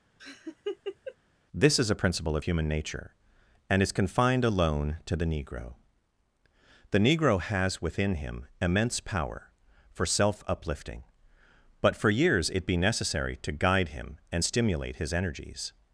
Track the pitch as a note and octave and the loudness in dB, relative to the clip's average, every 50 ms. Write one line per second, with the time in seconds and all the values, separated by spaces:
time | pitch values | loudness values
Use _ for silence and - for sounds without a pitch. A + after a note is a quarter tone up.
0 | _ _ _ _ - C#4 C#4 - - D#4+ D#4+ _ _ G4+ G4 _ _ G4+ - _ | _ _ _ _ -20 -20 -20 -16 -16 -16 -16 _ _ -8 -8 _ _ -12 -12 _
1 | _ C5+ - _ _ _ _ _ _ _ - - - D3+ D3+ - G2 G2 G2+ - | _ -16 -16 _ _ _ _ _ _ _ 0 4 4 6 6 4 2 2 2 2
2 | - F#2+ F2 - D#2 D#2+ D2+ D2+ - - F2 E2 D#2 D2+ D2+ D2+ D2+ - - B1+ | 2 0 0 0 -2 -2 -2 -2 0 0 0 0 0 0 0 -2 -4 -6 -10 -12
3 | - - _ _ _ _ _ _ _ _ _ _ _ _ G2 F#2+ F#2+ - - - | -12 -14 _ _ _ _ _ _ _ _ _ _ _ _ 4 4 4 2 2 0
4 | G2+ F2 - - B2 B2+ B2+ B2+ B2 A#2 G#2 F#2 E2+ D#2+ D2+ D2 D2 D2+ D#2 E2 | -2 0 2 2 2 4 2 2 2 2 2 4 2 2 2 0 -2 -2 -4 -6
5 | - - F2+ D#2+ E2+ E2 D#2+ D2+ C2+ - - A#1 A#1+ A#1 A#1 _ _ _ _ _ | -6 -6 -4 -2 0 -2 -2 -4 -6 -8 -10 -12 -12 -14 -16 _ _ _ _ _
6 | _ _ _ _ _ _ _ _ _ _ _ _ _ _ - _ _ _ - G2+ | _ _ _ _ _ _ _ _ _ _ _ _ _ _ -20 _ _ _ 2 4
7 | G#2 C3 E3 D#3+ D#3+ C3+ G#2 F2+ D#2+ - G#2 F#2 F#2 F#2 - - - E2 - - | 6 6 4 4 4 4 4 2 2 0 0 0 0 0 -2 -2 -6 -4 -2 0
8 | G2 G2+ F#2+ D#2 D2 B1 A#1+ A#1+ B1+ - _ _ - F2 F2+ G2+ A2+ B2 - - | 0 0 0 -2 -4 -8 -8 -10 -12 -16 _ _ 0 2 2 2 2 0 -2 -6
9 | - - A#2 F2 D2 A#1+ G#1+ - - _ _ _ _ _ _ _ _ _ _ - | -8 -6 -4 -4 -4 -4 -8 -12 -16 _ _ _ _ _ _ _ _ _ _ -4
10 | - - - - G2+ G#2 G2 - - - F#2 - - E2 D2 - - - A1+ A#1 | -2 0 2 2 2 2 0 -4 -6 -6 -6 -4 -4 -6 -6 -6 -8 -12 -12 -12
11 | - _ _ _ _ - _ _ _ _ _ _ _ _ _ _ - G#2 - - | -16 _ _ _ _ -20 _ _ _ _ _ _ _ _ _ _ 2 2 2 4
12 | - A2 G#2 A#2 D#3+ F3+ C#3 F2+ - - - F#2+ F2 - F2+ F2 F2 G#2 A#2 - | 2 2 4 4 2 4 4 2 0 0 -2 -2 0 0 2 2 2 2 0 0
13 | - - - D#2+ C2+ B1+ B1+ - - - D2+ D2 - F#2 F#2 F#2+ F#2 D2 D2+ B1+ | -4 -4 -2 -2 -4 -4 -8 -8 -8 -8 -4 0 2 4 4 4 2 0 -4 -12
14 | A#1+ A#1+ - - _ _ - E2+ F2 - - A#2+ A#2 A2 F2 C#2+ C2+ B1 C2 - | -12 -12 -14 -18 _ _ -2 -2 -2 0 0 0 2 2 0 0 -4 -6 -6 -6
15 | E2 C#2 F2 E2+ G2 F2 C2+ - - C2+ C#2+ - - - _ _ _ _ | -4 -2 -2 -2 -2 -2 -4 -8 -14 -14 -12 -12 -12 -12 _ _ _ _